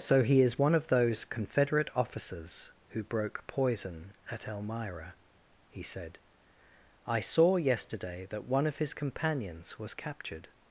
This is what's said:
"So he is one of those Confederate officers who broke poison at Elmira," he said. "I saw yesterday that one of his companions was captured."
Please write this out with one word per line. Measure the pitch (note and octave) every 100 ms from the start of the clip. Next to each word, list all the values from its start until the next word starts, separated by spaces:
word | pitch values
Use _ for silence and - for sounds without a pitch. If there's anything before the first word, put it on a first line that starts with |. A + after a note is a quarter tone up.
"So | - C3+
he | A#2 C3+
is | B2+ -
one | C#3+
of | E3 -
those | B2+ A#2+ A2
Confederate | - - G#2 - C#3 D3+ D3
officers | A#2+ A#2+ A2+ - F2 E2 - - _ _
who | A2+
broke | G#2 A2 G#2+ -
poison | - - C3 A2+ F#2 E2 F#2+ - -
at | A2+ -
Elmira," | G#2 G#2 A2+ G#2+ E2+ E2+ - _ _ _ _ _
he | -
said. | F2 G2 E2+ - _ _ _ _ - - - _
"I | - A#2
saw | - - E3+ F#3+
yesterday | C#3+ A#2+ - G#2 F#2 F2+ F#2
that | G#2+
one | A#2+ C3
of | D3+ -
his | D3
companions | - C#3+ - D#3+ D3 G2 E2 E2+ -
was | G#2+
captured." | - D#3 - - E2 - _ _